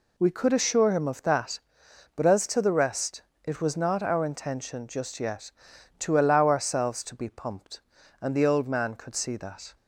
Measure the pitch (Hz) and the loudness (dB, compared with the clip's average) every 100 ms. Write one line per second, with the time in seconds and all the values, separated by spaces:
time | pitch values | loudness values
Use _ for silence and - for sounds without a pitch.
0 | _ _ 180 - 254 254 - 233 220 185 | _ _ 0 2 0 2 2 4 4 2
1 | 147 127 170 143 117 - _ _ _ - | -2 -4 0 0 -2 -12 _ _ _ -20
2 | _ - 160 208 - 247 202 165 135 - | _ 0 4 4 2 0 2 2 2 0
3 | - - _ _ - 147 160 165 170 196 | -8 -10 _ _ -8 -2 -2 0 -2 0
4 | 190 170 156 143 147 131 - 127 117 135 | 0 0 -2 -4 -6 -6 -8 -10 -8 -8
5 | 127 - 117 104 - _ - - - _ | -8 -6 -6 -6 -14 _ -20 -20 -20 _
6 | - 156 143 147 151 143 - 135 123 117 | 2 4 6 6 6 2 0 0 -2 -4
7 | - 120 117 - 123 98 _ - _ _ | -12 -10 -10 -8 -10 -10 _ -20 _ _
8 | _ _ 135 135 147 147 131 131 117 110 | _ _ -4 2 4 2 0 -2 -4 -8
9 | - - - 117 98 92 - _ | -10 -8 -6 -8 -10 -14 -20 _